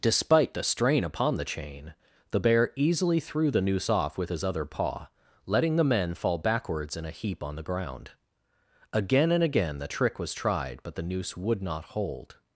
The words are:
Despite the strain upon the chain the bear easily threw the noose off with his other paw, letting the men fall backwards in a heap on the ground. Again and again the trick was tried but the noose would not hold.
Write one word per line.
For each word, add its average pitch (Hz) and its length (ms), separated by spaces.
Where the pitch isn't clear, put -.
Despite - 540
the 87 80
strain 127 400
upon 123 320
the 76 100
chain 71 480
the 101 80
bear 117 360
easily 165 440
threw 151 320
the 110 100
noose 95 280
off 87 280
with 90 120
his 85 140
other 82 220
paw, - 440
letting 139 300
the 165 80
men 101 320
fall 87 220
backwards 82 600
in 82 80
a 80 60
heap - 320
on 73 120
the 80 80
ground. 85 480
Again 127 380
and 170 120
again 98 340
the 71 100
trick - 300
was - 160
tried 73 480
but - 140
the 85 80
noose 92 340
would 98 240
not 80 240
hold. 80 520